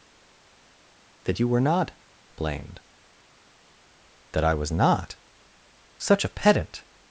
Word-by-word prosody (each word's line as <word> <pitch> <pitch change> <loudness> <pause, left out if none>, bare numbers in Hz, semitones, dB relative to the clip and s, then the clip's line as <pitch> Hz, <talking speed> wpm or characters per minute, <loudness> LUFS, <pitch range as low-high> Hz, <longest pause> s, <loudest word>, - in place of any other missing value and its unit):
"That 95 +3 -2
you 120 - +2
were 120 0 +2
not" 165 +6 +2 0.4
blamed 75 -3 -7 1.5
"That 80 - 0
I 80 0 +4
was 75 0 -3
not?" 80 - +2 0.8
"Such 200 0 +3
a - - -1
pedant!" 210 0 +1
115 Hz, 100 wpm, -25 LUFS, -, 1.5 s, I